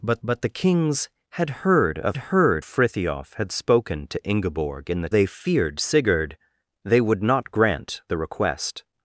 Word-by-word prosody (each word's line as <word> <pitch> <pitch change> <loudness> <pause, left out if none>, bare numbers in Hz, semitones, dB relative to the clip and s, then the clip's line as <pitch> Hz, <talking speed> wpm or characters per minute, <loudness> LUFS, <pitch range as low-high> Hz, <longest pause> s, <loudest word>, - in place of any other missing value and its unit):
But 115 +1 -1
but 120 +1 -3
the - - 0
kings 165 -6 +1 0.2
had 170 -4 -2
heard 130 - +2
of 110 - -2
heard 185 +7 +2
Frithiof 95 - -2
had - - -5
spoken 75 -11 +1
to - - -7
Ingeborg 80 -9 -3
in 85 0 -2
the 80 - -5
they 100 -2 +4
feared 85 - -1
Sigurd 80 - +2 0.5
they 120 +1 +5
would 110 -3 +1
not 125 +2 +1
grant 110 -8 0
the - - -2
request. - - -3
110 Hz, 160 wpm, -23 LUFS, 80-135 Hz, 0.5 s, they